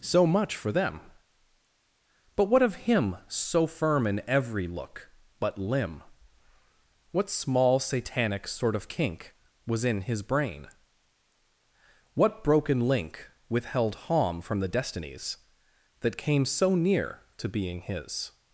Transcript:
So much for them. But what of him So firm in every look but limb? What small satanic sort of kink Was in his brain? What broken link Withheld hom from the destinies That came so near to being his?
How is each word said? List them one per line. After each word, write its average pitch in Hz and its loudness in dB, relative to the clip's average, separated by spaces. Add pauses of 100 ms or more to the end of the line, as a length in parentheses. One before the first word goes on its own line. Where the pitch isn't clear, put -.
So 175 4
much 185 2
for - -4
them. 107 -4 (1200)
But 202 4
what 254 6
of 214 -2
him 135 2 (100)
So - 0
firm 147 2
in 101 0
every 117 0
look 85 -10 (280)
but 104 -2
limb? 95 -2 (1080)
What 196 0
small 131 4
satanic 117 -2
sort 113 0
of - -6
kink - -6 (320)
Was 113 -2
in 113 0
his 104 -4
brain? 101 -4 (1500)
What 208 2
broken 143 4
link 107 -2 (200)
Withheld 117 0 (120)
hom 95 0
from 101 -2
the 95 -2
destinies 82 -6 (640)
That 117 -2
came 143 2
so 190 2
near 170 0 (160)
to 110 -6
being 90 -4
his? - -8 (220)